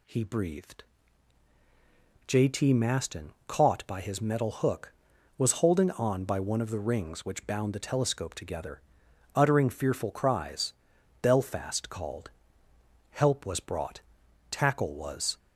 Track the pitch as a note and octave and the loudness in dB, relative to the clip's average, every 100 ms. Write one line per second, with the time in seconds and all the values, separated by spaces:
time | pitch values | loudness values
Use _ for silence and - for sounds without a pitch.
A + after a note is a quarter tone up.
0 | _ A#2 G#2 A2 F2+ D2 - - _ _ | _ -4 -2 -2 -4 -6 -14 -20 _ _
1 | _ _ _ _ _ _ _ _ _ _ | _ _ _ _ _ _ _ _ _ _
2 | _ _ - C3 C3+ C3+ C#3 B2 A2+ C3 | _ _ 2 4 4 4 4 4 4 0
3 | - D#2+ D2+ _ - - D3 G2 - F#2+ | -4 -10 -14 _ -8 4 4 4 -6 -8
4 | G2 F#2+ A2 A2+ A2 - D3+ F#2+ - _ | -6 -4 -4 -2 -4 0 -2 -2 -10 _
5 | _ _ _ - B2+ - E3 F3+ F#3 - | _ _ _ 0 0 4 4 4 2 0
6 | A2+ F#2+ G2 G2 F#2+ A2+ A2 A2 G#2 A#2+ | -2 -2 -2 -2 0 -2 -2 -2 0 -2
7 | D#2+ E2+ - F#2 - G#2 G#2+ G2 - C3 | -2 -8 -8 -8 -6 -4 -4 -6 -4 -2
8 | B2+ - E2 - F#2 E2 D#2 C#2 _ _ | -2 -4 -8 -10 -8 -8 -8 -12 _ _
9 | _ _ _ - C#3+ D3 C3 - C3+ B2 | _ _ _ 4 6 6 4 2 0 0
10 | G#2+ - C3+ A2 D2 C#2+ - _ _ _ | -4 0 0 0 -4 -6 -6 _ _ _
11 | _ _ B2 C3 - E2 - - - - | _ _ 4 4 2 -8 -6 -8 -8 -10
12 | D#2 D2 - _ _ _ _ _ _ _ | -8 -10 -16 _ _ _ _ _ _ _
13 | _ - D3 C#3 - F#2 - E2+ C#2+ - | _ 4 4 4 -4 -6 -2 -4 -4 -8
14 | _ _ _ _ _ - C#3+ - E2 D2 | _ _ _ _ _ 0 0 0 -6 -4
15 | D2 C#2+ - - _ | -10 -4 -6 -6 _